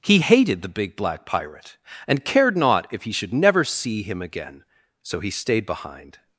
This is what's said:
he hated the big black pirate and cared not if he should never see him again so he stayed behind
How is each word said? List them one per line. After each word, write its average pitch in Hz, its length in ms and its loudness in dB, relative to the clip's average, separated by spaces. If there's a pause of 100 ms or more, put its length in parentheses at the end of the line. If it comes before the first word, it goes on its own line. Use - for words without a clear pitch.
he 202 160 6
hated 170 440 4
the 92 80 -6
big 101 260 -4
black 85 300 -4
pirate 76 500 -6 (320)
and 135 160 0
cared 262 320 2
not 123 340 2
if - 140 -10
he 110 80 -6
should 98 220 -6
never 180 320 4
see 107 360 -4
him 92 200 -8
again 80 420 -10 (380)
so - 180 -6
he 98 100 -4
stayed 110 360 -2
behind 71 540 -12 (200)